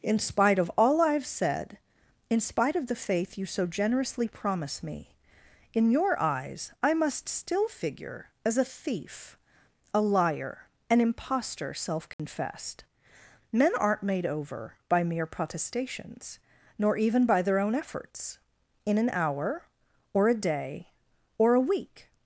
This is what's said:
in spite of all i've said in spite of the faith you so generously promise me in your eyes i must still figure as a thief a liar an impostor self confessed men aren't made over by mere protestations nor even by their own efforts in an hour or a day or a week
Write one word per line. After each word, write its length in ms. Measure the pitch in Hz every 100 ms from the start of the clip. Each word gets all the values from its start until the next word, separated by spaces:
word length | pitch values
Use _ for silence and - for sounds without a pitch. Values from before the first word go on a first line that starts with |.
in 160 | - 214
spite 380 | - - 202 190
of 140 | 170 -
all 220 | 233 311
i've 280 | 320 294 254
said 500 | - 170 143 - - _ _ _ _ _
in 100 | 226
spite 360 | - - 254
of 120 | 339 254
the 80 |
faith 420 | 240 - 180 190 -
you 80 |
so 220 | 190 - 180
generously 600 | 165 214 247 262 - 226
promise 540 | - 202 185 143 -
me 340 | 160 147 - _ _ _ - _ _
in 180 | 226 226
your 280 | 262 392 -
eyes 520 | 156 135 139 135 - _
i 140 | 285
must 340 | 320 311 - -
still 380 | - - 370 440
figure 640 | - 156 127 135 120 - _
as 140 | 226 233
a 80 |
thief 720 | 254 - - 196 - - - - _ _ _ _ _
a 80 | 208
liar 680 | 214 196 170 139 135 - - _ _
an 120 | 240
impostor 760 | 233 233 - 262 - - 139
self 340 | 143 - 160 -
confessed 760 | - 151 - 143 - - - - _ _ - - - _
men 240 | 220 311
aren't 280 | 427 208 208
made 220 | 196 190
over 500 | 170 151 143 117 110 _ _
by 140 | 175
mere 240 | 170 165 160
protestations 1120 | - 156 156 - 240 262 - - - - - _ _ _ -
nor 180 | 208 -
even 300 | 220 247 240
by 160 | 190
their 160 | 185 196
own 160 | 202
efforts 640 | 254 349 - - - - - _ _ _ _ -
in 100 | 208
an 140 | 247
hour 560 | - 160 139 170 320 _ _ _ _ _
or 140 | 202 214
a 120 | 233
day 460 | 196 147 135 147 - _ _ _ _ -
or 160 | 226
a 80 | 247
week 480 | 262 381 - - - _